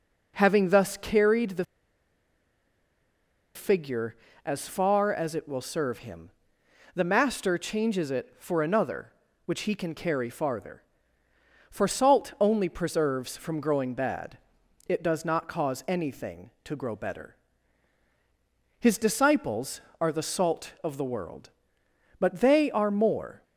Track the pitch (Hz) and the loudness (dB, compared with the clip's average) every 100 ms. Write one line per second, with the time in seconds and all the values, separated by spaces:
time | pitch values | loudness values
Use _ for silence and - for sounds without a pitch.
0 | _ _ _ - 202 208 185 196 190 - | _ _ _ 2 4 6 6 4 4 -4
1 | - 214 208 233 233 180 180 _ _ _ | 0 4 4 4 0 -4 -6 _ _ _
2 | _ _ _ _ _ _ _ _ _ _ | _ _ _ _ _ _ _ _ _ _
3 | _ _ _ _ _ - - 190 143 120 | _ _ _ _ _ -12 0 0 0 -4
4 | 113 - _ - - 143 - - 190 202 | -4 -8 _ -12 -6 -6 -6 0 2 4
5 | 208 - 160 156 - 131 - 170 139 110 | 2 -2 -4 -4 -6 -8 -4 -4 -2 -4
6 | 117 85 82 _ _ _ _ _ - 170 | -10 -14 -18 _ _ _ _ _ -10 -4
7 | 175 202 269 - 196 175 - 214 226 190 | 2 2 2 0 -2 -2 -2 -2 0 0
8 | 147 131 - _ - 170 151 214 156 76 | -2 -4 -6 _ -4 0 2 0 0 -6
9 | - _ _ _ - 165 - 208 175 151 | -12 _ _ _ -8 -4 -2 -4 -4 -4
10 | 175 139 120 - 151 113 80 - _ _ | -2 -2 -2 -4 -2 -2 -8 -18 _ _
11 | _ _ _ _ _ _ _ - 196 - | _ _ _ _ _ _ _ -2 0 4
12 | 269 269 - - 208 220 180 - 165 165 | 6 6 4 0 2 4 0 -2 -2 0
13 | 151 131 127 - - 156 143 143 127 123 | 0 0 -6 -10 -6 -4 0 0 0 -2
14 | 127 87 - - _ _ _ _ - 180 | -2 -4 -10 -16 _ _ _ _ -4 -2
15 | 170 156 165 160 - 175 143 131 - 180 | 0 -2 0 -2 -2 -4 -2 -4 -4 -2
16 | 151 - 107 85 92 _ - 147 127 104 | -4 -6 -12 -12 -18 _ -12 -8 -6 -6
17 | 107 90 73 _ _ _ _ _ _ _ | -8 -8 -14 _ _ _ _ _ _ _
18 | _ _ _ _ _ _ _ _ 240 190 | _ _ _ _ _ _ _ _ 2 4
19 | 220 - 277 302 147 107 135 - - _ | -2 2 4 4 0 -4 -6 -12 -18 _
20 | 165 156 147 - 175 - - - 160 139 | -2 -2 -6 0 0 0 -8 -10 -8 -6
21 | 135 117 82 - - _ _ _ _ _ | -6 -6 -8 -14 -20 _ _ _ _ _
22 | _ _ 180 180 247 302 294 214 208 202 | _ _ -2 4 4 6 4 0 0 2
23 | 220 127 64 - _ | 2 2 -6 -14 _